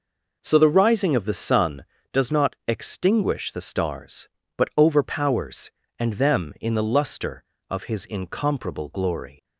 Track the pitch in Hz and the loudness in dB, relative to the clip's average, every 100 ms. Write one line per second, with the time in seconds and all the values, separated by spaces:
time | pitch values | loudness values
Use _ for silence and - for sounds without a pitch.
0 | _ _ _ _ - 151 151 170 214 226 | _ _ _ _ 2 6 6 6 4 2
1 | 180 131 98 95 - 120 85 71 - _ | 2 0 0 -2 2 2 2 -2 -16 _
2 | _ 135 123 151 143 _ - 113 - - | _ -2 0 0 0 _ -6 -4 -4 0
3 | 185 226 113 78 - 90 - - 82 69 | 0 2 0 -2 -6 -6 -4 -2 -2 -4
4 | 67 - - _ _ - - - 156 147 | -6 -6 -6 _ _ -4 -2 4 4 4
5 | 135 - 143 110 69 - - _ _ _ | -2 -2 0 0 -4 -10 -12 _ _ _
6 | 117 104 143 123 78 - 113 113 110 131 | -4 0 2 2 -2 -6 -2 0 2 0
7 | 147 - 78 67 _ _ _ 95 - 107 | 0 -4 -6 -8 _ _ _ -8 -4 -6
8 | - 101 92 - 147 143 92 78 73 95 | -4 -6 -8 -4 -2 -2 -4 -6 -6 -2
9 | 92 82 65 71 _ | -2 -2 -8 -18 _